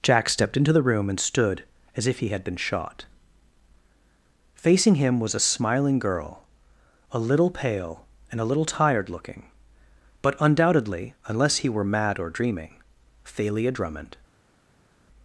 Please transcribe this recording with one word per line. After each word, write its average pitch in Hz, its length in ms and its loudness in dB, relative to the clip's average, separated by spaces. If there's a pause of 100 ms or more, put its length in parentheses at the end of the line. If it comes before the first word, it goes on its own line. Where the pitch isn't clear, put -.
Jack 120 260 4
stepped - 280 0
into 147 160 4
the 160 80 6
room 110 280 0
and 98 100 -2
stood 104 440 -2 (320)
as 117 120 -2
if 127 120 -2
he 113 100 -4
had 95 140 -4
been 90 140 -8
shot. - 480 -6 (1500)
Facing 185 420 4
him 127 240 2
was 110 160 -2
a 98 40 -2
smiling 131 600 0
girl, 87 440 -4 (680)
a 123 80 -2
little 143 320 2
pale 95 540 -6 (260)
and 113 100 -6
a 110 40 0
little 139 200 0
tired 131 440 0
looking, - 360 -14 (760)
but 139 180 0
undoubtedly, 143 760 2 (120)
unless 123 300 0
he 139 120 -2
were 107 140 -2
mad 101 360 0
or 85 100 -6
dreaming, 87 480 -4 (480)
Thalia 107 460 -2
Drummond! 78 460 -8 (1080)